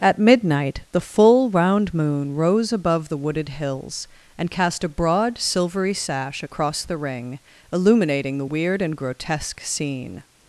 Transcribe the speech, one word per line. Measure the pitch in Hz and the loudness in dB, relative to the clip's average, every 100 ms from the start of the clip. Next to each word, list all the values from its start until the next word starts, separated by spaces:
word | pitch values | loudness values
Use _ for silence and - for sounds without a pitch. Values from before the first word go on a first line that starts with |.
At | 196 185 | 4 6
midnight | 214 254 196 143 139 - - | 6 6 6 0 0 -6 -4
the | 175 | -4
full, | - - 214 247 254 | -2 6 8 8 4
round | 185 180 202 196 | 2 4 2 0
moon | 165 151 143 143 | 0 0 0 -2
rose | 143 165 214 220 | 0 2 2 0
above | 226 170 165 156 | -2 0 -2 -2
the | 151 | -6
wooded | 147 151 147 | -4 -4 -6
hills, | 139 143 135 - - - - - | -6 -6 -6 -8 -12 -14 -20 -20
and | - 175 | -8 -6
cast | - 180 - | 0 -2 0
a | 175 | -6
broad, | 147 165 180 233 233 | 0 2 2 0 -2
silvery | - 185 175 190 190 | -4 -2 -2 -2 -2
sash | 196 - 135 135 - | -4 -4 -4 -6 -10
across | - - 151 151 | -10 -4 -4 -4
the | - 165 | -8 -6
ring, | 147 127 123 131 _ - - | -6 -6 -10 -12 _ -20 -6
illuminating | 175 185 233 165 139 135 139 | 2 4 4 4 0 -2 -4
the | |
weird | 135 156 170 196 | -4 -2 -2 -2
and | 175 156 | -2 -4
grotesque | 131 127 - 151 - - | -6 -8 -4 -4 -6 -12
scene. | - - 147 135 127 156 - _ | -8 -6 -4 -6 -10 -14 -18 _